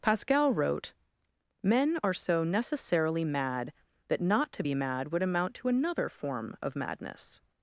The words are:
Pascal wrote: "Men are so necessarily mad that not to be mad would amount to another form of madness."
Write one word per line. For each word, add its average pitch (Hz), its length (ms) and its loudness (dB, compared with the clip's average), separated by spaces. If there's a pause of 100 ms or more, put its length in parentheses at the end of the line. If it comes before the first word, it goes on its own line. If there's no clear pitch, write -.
Pascal 269 500 2
wrote: 147 420 0 (680)
"Men 269 420 4
are 190 100 2
so 165 300 2
necessarily 165 800 0
mad 135 480 -2 (360)
that - 120 0
not 208 340 2
to - 100 -6
be 143 120 0
mad 135 380 -2
would 175 120 0
amount 180 320 -2
to - 140 -6
another 254 400 0
form 127 520 -6
of 139 140 -4
madness." - 640 -8 (220)